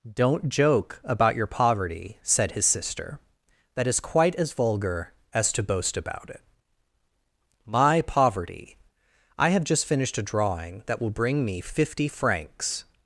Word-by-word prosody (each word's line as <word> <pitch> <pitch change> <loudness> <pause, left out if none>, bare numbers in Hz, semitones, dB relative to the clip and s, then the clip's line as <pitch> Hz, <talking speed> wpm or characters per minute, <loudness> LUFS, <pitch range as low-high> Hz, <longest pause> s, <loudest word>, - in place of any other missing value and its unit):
"Don't 125 +8 +1
joke 145 +3 +2
about 115 -3 +2
your 115 -3 -2
poverty," 100 -4 -1
said - - +3
his - - +1
sister. - - 0 0.6
"That 125 0 -1
is 125 - +3
quite 165 +1 +2
as 165 -5 -2
vulgar 100 - -2 0.2
as 110 -1 +3
to 115 - -1
boast 95 -3 -2
about - - -8
it." - - -16 1.2
"My 140 +8 +4
poverty! 125 - -1 0.6
I 160 - +4
have 195 0 +2
just 155 +1 +2
finished 135 -5 -1
a 110 - -2
drawing 100 -2 -3
that 115 -1 -4
will 115 -2 -2
bring 125 +6 0
me 95 -5 -5
fifty 150 +5 -2
francs!" 145 - -2
115 Hz, 145 wpm, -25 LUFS, 100-145 Hz, 1.2 s, My